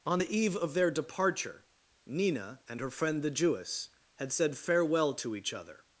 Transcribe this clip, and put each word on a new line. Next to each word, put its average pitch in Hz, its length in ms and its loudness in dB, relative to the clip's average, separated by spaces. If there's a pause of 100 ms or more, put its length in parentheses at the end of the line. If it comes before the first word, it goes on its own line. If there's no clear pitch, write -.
On 180 180 2
the 180 120 0
eve 214 260 2
of 160 180 -2
their 180 180 4
departure, - 720 -2 (400)
Nina 131 600 -2
and 117 120 -8
her 131 100 -4
friend 156 340 -2
the 151 80 0
Jewess 123 580 0 (260)
had 135 140 -6
said 147 280 0
farewell 160 560 2
to 117 200 -4
each 104 200 -6
other. 87 300 -14 (160)